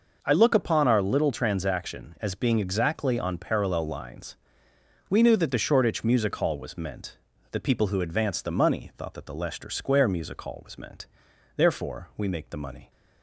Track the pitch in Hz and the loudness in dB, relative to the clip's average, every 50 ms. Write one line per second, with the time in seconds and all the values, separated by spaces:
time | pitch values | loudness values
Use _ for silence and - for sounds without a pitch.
0 | _ _ _ _ _ 143 147 175 220 233 226 208 - - 165 156 147 127 113 104 | _ _ _ _ _ 2 6 6 6 6 6 2 2 4 2 4 6 6 6 4
1 | 95 98 117 143 151 147 120 - 131 110 101 95 85 98 92 90 - - - 67 | 4 4 2 2 2 2 0 0 0 0 0 2 0 0 0 0 -4 -6 -10 -10
2 | 58 76 82 - - 101 92 - 127 120 113 110 101 92 92 107 117 143 - - | -12 -14 -10 -4 -4 -4 -2 0 0 2 2 2 2 0 0 0 0 0 0 0
3 | - 135 123 117 - 92 90 85 - - 113 107 101 95 90 82 80 78 71 71 | -2 0 0 0 -2 -4 -4 -6 -4 -2 0 0 2 2 0 0 -2 -2 -6 -8
4 | - 62 55 - - - - _ _ _ _ _ _ _ _ _ _ _ _ _ | -8 -12 -14 -16 -16 -18 -18 _ _ _ _ _ _ _ _ _ _ _ _ _
5 | _ _ 185 220 233 240 226 190 175 135 127 113 - - 151 131 127 117 101 - | _ _ 4 6 6 6 6 4 2 0 0 -2 0 2 2 4 4 2 0 0
6 | - 113 123 120 107 104 - - 95 82 76 71 65 - - - 82 76 62 53 | 0 2 2 2 2 -2 -2 -2 -2 -2 -2 -4 -6 -10 -8 -8 -8 -8 -8 -10
7 | - - - _ _ _ _ _ _ _ - 104 - 143 123 - 110 95 101 95 | -16 -16 -18 _ _ _ _ _ _ _ -8 -4 0 0 2 2 2 0 2 -2
8 | 90 85 82 107 110 104 90 - - 85 82 101 147 165 127 71 64 - _ - | -2 -2 0 0 0 0 -2 -4 -6 -4 0 2 2 2 0 -2 -6 -16 _ -10
9 | - - _ 82 - - 71 78 85 82 - - - 80 - - - - 135 139 | -10 -10 _ -12 -12 -10 -6 -6 -6 -6 -6 -8 -12 -10 -10 -8 -2 0 2 2
10 | 131 107 92 85 78 78 - - - - - 50 - - - - - - - - | 4 2 0 -2 -4 -6 -10 -10 -10 -10 -12 -12 -16 -18 -16 -14 -14 -16 -14 -18
11 | - _ _ _ _ _ _ _ _ _ _ - 156 175 147 - - 73 62 - | -20 _ _ _ _ _ _ _ _ _ _ 2 2 2 2 0 -6 -6 -6 -10
12 | 85 - _ - 104 98 90 82 - _ - 76 71 67 65 65 58 _ _ _ | -12 -12 _ -4 -2 -2 -2 -4 -6 _ -8 -8 -6 -8 -10 -14 -18 _ _ _
13 | _ _ _ _ | _ _ _ _